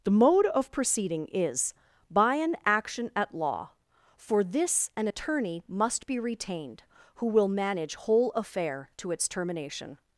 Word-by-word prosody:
The 200 - +1
mode 300 - +7
of 270 -8 0
proceeding 190 - 0
is 165 -9 0 0.4
by 220 +6 +5
an 320 +3 0
action 215 +3 +1
at 205 0 -1
law. 155 -4 -4 0.5
For 210 -2 +1
this 310 - +2
an 220 0 -1
attorney 210 - -3
must 215 +5 -1
be 260 -3 -2
retained, 180 - -7 0.3
who 235 - -3
will 215 -3 +4
manage 195 -6 -2
whole 225 +6 +3
affair 165 -11 -4
to 180 - -7
its 165 - +1
termination. 160 -6 -7
205 Hz, 145 wpm, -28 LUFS, 170-235 Hz, 0.5 s, mode